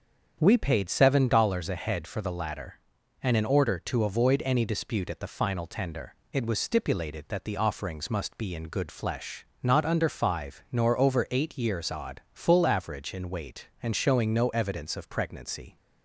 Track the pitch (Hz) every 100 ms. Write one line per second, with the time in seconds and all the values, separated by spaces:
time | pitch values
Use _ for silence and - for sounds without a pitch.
0 | _ _ _ _ 156 233 - 113 92 -
1 | 135 135 127 120 107 90 82 85 - 92
2 | 85 110 92 87 78 73 64 - _ _
3 | _ _ 131 113 107 143 127 90 - 123
4 | 107 101 123 139 135 127 107 107 - 107
5 | 90 - - - 98 92 82 - 90 78
6 | 65 _ _ 139 113 110 - 233 - 101
7 | 80 76 - 98 - 98 110 - 95 78
8 | - 107 - - 104 82 80 98 85 -
9 | 98 76 - - - _ 123 135 156 165
10 | 160 - 107 85 71 - _ 120 117 117
11 | 135 123 - 131 156 - 117 90 - 78
12 | 69 65 _ - - 175 156 101 - 71
13 | - 95 90 87 69 - - _ 117 110
14 | - 131 110 113 120 117 101 90 76 -
15 | - - 90 82 58 - 64 _ _ _